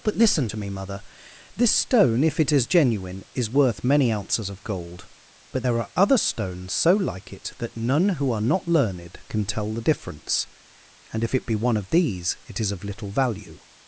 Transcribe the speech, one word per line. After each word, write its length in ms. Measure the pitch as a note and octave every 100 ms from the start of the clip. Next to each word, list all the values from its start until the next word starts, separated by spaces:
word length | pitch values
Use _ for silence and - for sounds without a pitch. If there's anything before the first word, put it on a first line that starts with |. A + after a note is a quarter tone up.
But 120 | -
listen 340 | G3+ A3 - A#2
to 100 | A2
me, 140 | G2+
mother. 320 | G2 F#2+ G2 - - - - - -
This 140 | A#3+
stone, 520 | - - A#3+ C#3 A#2
if 160 | D#3+ -
it 140 | D3
is 140 | D3 B2
genuine, 580 | F3 C3+ G#2+ F#2 F#2+ -
is 160 | - A2
worth 320 | C3 C3+ -
many 300 | B2 D3 B2
ounces 360 | G#2+ F#2+ - G2
of 140 | F#2+
gold, 460 | - F#2+ E2+ F2 - - - - -
but 140 | C3
there 180 | B2 A#2
are 120 | - -
other 220 | G3+ C#4
stones 560 | - - F#2+ F2+ F#2
so 220 | - D#3+ G#3
like 360 | D3+ F#2 -
it 220 | G2 - -
that 180 | A2+ A#2
none 320 | A#2 C#3+ G3+
who 220 | D3 C#3
are 100 | A2
not 260 | A2 F3+ -
learned 520 | E3 A2 F2+ F2 - -
can 160 | A2 G2+
tell 280 | A2+ G#2+
the 80 | A2+
difference, 680 | A2+ D3 - D2+ - - - - - - - - -
and 100 | A2+
if 120 | A2+
it 120 | B2+ -
be 100 | G#2+
one 200 | A#2 A2
of 140 | F#2
these 480 | F3 D#3+ F#2 F2 - -
it 140 | G2+
is 120 | G#2
of 120 | F#2+
little 280 | G2+ G2 G2+
value. 480 | G#2+ B2+ G#2 E2 D#2+ - -